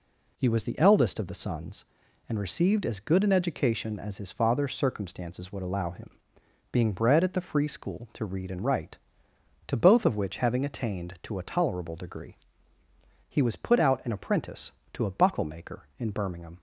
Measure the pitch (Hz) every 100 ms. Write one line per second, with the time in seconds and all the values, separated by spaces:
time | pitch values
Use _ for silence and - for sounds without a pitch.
0 | _ _ _ _ 123 113 120 - 180 208
1 | 113 - 87 90 104 78 85 - - _
2 | _ _ - 110 98 - 180 214 190 104
3 | - 180 208 190 175 - 127 113 117 104
4 | 95 95 98 - 113 127 143 - 135 -
5 | 95 - 85 - 92 98 92 98 87 87
6 | - _ _ _ _ _ _ 123 113 92
7 | 113 151 180 185 - 147 151 - - 85
8 | 120 - 104 95 92 92 117 120 82 -
9 | _ _ _ _ _ _ - 120 170 233
10 | 165 104 98 - 120 123 139 - 117 95
11 | 87 87 - 98 - - 156 90 82 82
12 | 123 80 71 - _ _ _ _ _ _
13 | _ _ _ - 123 - - 240 147 135
14 | 127 104 - 202 - - - _ _ -
15 | 107 - 185 - 80 80 - 87 _ _
16 | 113 104 98 85 82 87